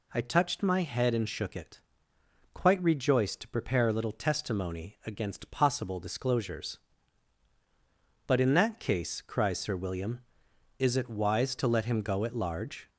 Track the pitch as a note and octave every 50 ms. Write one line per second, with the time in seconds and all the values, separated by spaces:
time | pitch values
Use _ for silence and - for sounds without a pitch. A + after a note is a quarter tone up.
0 | _ _ - B2 B2 - - E3+ F3+ - - - - F#3+ F3+ F#3+ F3 C#3+ A#2+ B2
1 | B2 B2 A#2 A2+ A2+ G#2+ - - G#2 F2+ - F2+ D#2 _ - - _ _ _ _
2 | _ _ _ _ _ _ _ _ _ _ _ - - F#3 G3 F#3 F3+ E3+ D#3 C#3
3 | - - C3+ B2 G#2 F#2+ - _ - - - A#2+ - - C3 B2+ A#2+ A2+ G#2+ A2
4 | A2 A2 G#2+ _ - D3+ D3 - - - A#2 G2+ F#2 F2 E2+ E2 D#2+ F#2+ - _
5 | - A2+ G#2 - A2 G2+ F#2+ - - _ - - D3 C#3 - - A2+ F2+ F#2 F2+
6 | E2+ F#2 - - - B2+ B2 A#2+ G#2 - E2 C#2+ - - - _ _ _ _ _
7 | _ _ _ _ _ _ _ _ _ _ _ _ _ _ _ _ _ _ _ _
8 | _ _ _ _ _ - C3 B2 B2+ C3 C#3 E3 G#3 A#3 G#3+ - - - G#2 F2
9 | E2+ - - - - - - B2 A2 G2 F#2 - - - G2 F2+ F#2 F#2 F#2 F#2
10 | F#2+ G#2+ A#2+ B2 - _ _ _ _ _ _ _ _ _ _ _ C3 B2+ A#2+ C3
11 | A#2+ - A2+ G#2 G#2 G#2 G#2+ A2 C3 C3+ - - - B2 A#2 A2+ G#2 A#2 A#2+ A2
12 | G2+ G#2+ G2 G2 G#2+ A#2 - A#2+ F#2+ F2 E2 F2 A#2 - - - - _ _